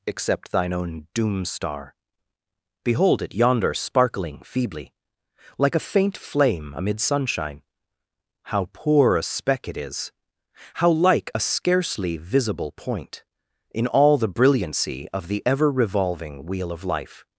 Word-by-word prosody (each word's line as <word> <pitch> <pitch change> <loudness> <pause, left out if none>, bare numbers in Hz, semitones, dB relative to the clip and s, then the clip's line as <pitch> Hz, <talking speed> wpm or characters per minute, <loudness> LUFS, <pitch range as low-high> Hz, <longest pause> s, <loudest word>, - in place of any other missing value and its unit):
except - - -2
thine 90 0 0
own 85 -4 -6
doom 105 -5 -1
star! 75 -4 -6 0.9
Behold 170 +11 +3
it - - -6
yonder 120 +3 +3
sparkling 100 - 0
feebly, 100 - -5 0.6
like 140 +3 +2
a - - +4
faint 200 +3 +1
flame 110 - 0
amid 105 +3 -3
sunshine 110 - -1 0.8
how 100 -3 -2
poor 150 -3 +4
a - - 0
speck 135 -1 -1
it - - -7
is 70 -1 -6 0.6
how 170 +1 +4
like 175 +3 +3
a - - -1
scarcely 140 - +1
visible 105 - -1
point - - -8 0.5
in 115 +2 -1
all 145 +3 +6
the 110 - 0
brilliancy 95 - +1
of 95 -3 -5
the 105 0 -3
ever 140 +4 +4
revolving 90 - -1
wheel 90 -1 -4
of 85 - -9
Life! - - -5
105 Hz, 135 wpm, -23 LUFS, 85-135 Hz, 0.9 s, all